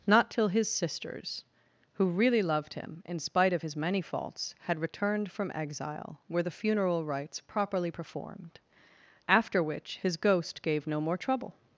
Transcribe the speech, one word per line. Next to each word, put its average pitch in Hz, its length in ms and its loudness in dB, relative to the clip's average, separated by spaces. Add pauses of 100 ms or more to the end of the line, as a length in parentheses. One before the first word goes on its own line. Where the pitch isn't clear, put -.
Not 220 240 6
till 220 160 2
his 208 220 2
sisters, - 720 -6 (500)
who 190 140 2
really 220 340 4
loved 156 320 0
him, - 320 -10
in 175 140 -6
spite 185 340 4
of 165 100 0
his 151 140 -6
many 175 260 0
faults, - 600 -6
had 165 180 -2
returned 202 520 -2
from 190 220 -4
exile 151 760 -6
were 170 140 0
the 170 80 -2
funeral 185 560 0
rites 143 360 -4
properly 190 500 -2
performed, 165 680 -10 (720)
after 196 340 4
which - 400 -6
his 180 140 0
ghost 185 460 2
gave 151 240 0
no 151 140 0
more 160 160 0
trouble. 214 380 -4 (240)